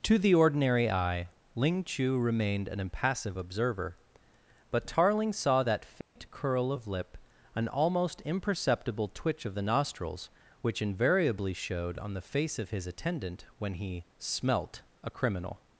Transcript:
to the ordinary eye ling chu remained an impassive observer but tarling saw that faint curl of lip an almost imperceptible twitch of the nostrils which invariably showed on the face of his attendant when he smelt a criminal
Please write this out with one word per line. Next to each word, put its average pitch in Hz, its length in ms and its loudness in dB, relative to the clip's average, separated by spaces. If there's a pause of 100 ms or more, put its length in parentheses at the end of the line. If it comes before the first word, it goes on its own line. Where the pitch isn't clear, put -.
to 220 140 6
the 190 160 6
ordinary 143 560 6
eye 90 380 0 (260)
ling 165 300 0
chu 131 340 0
remained 107 500 2
an 95 120 -6
impassive 98 580 -2
observer 95 640 -2 (720)
but 120 180 -2
tarling 214 460 2
saw 131 280 2
that 120 240 0
faint - 460 -20
curl 127 420 0
of 120 140 -6
lip 95 320 -4 (380)
an 113 120 0
almost 175 540 0
imperceptible 131 920 0
twitch - 320 -4
of 98 120 -4
the 98 80 -2
nostrils 101 680 -2 (300)
which 113 220 -2
invariably 107 720 2
showed 87 440 -4
on 101 160 -6
the 95 80 -4
face - 380 -2
of 101 120 -6
his 92 140 -4
attendant 92 600 -6 (120)
when 98 180 -4
he 90 280 -6 (160)
smelt - 600 -2 (200)
a - 80 -6
criminal 92 520 -4 (180)